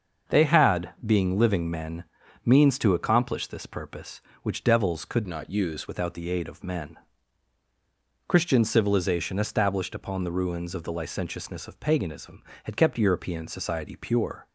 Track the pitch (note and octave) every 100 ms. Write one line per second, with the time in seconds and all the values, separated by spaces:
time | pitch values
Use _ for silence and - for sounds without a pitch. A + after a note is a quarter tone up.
0 | _ _ _ C#3+ D3+ D#3+ B2+ G#2 B2+ -
1 | G#2+ G#2+ F#2 F#2+ A2+ F#2+ E2+ E2 D#2+ E2
2 | - _ - - A#2 C3+ D3 C3+ G#2 F2
3 | - A#2 B2 F2 - E2 - - D#2 -
4 | - - _ _ A2+ - - A2+ G2 E2
5 | - A#2+ G2+ E2 - G2+ F2 D#2 - D#2+
6 | F2 F2 E2+ F2+ D#2+ D2+ F2+ F2+ D2 -
7 | _ _ _ _ _ _ _ _ _ _
8 | _ _ - F3 E3 B2 A2 A#2 G#2 G2+
9 | F2+ F2 - G2 G#2 - G2+ G2 F2+ -
10 | - F#2+ F2 F2 F#2 F2 F2 F#2 D#2+ E2+
11 | F2+ - F2 A2 - E2+ - - - D3+
12 | F2 D2+ - - - - - G#2 D#3+ B2
13 | G2+ F2 - E2+ D#2+ - - E2 D2+ -
14 | - A#2 F2+ - -